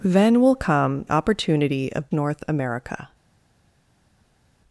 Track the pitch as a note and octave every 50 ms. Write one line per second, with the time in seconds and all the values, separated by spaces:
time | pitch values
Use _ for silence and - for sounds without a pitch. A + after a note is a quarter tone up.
0 | - F#3+ F3 F#3+ G#3 A3+ A#3 A#3+ B3 C4 C4 C4 - - D3+ C#3+ C#3 C3+ C#3 C#3
1 | - - D3 D#3 - - G#3+ - - - D#3+ D3 D3 C#3 C#3 C3+ C3+ - - -
2 | C#3+ _ - D3+ D3 D3 D3+ - - - D#3 D3 C3 B2 A#2 B2 _ - - -
3 | C3+ - _ _ _ _ _ _ _ _ _ _ _ _ _ _ _ _ _ _
4 | _ _ _ _ _ _ _ _ _ _ _ _ _ _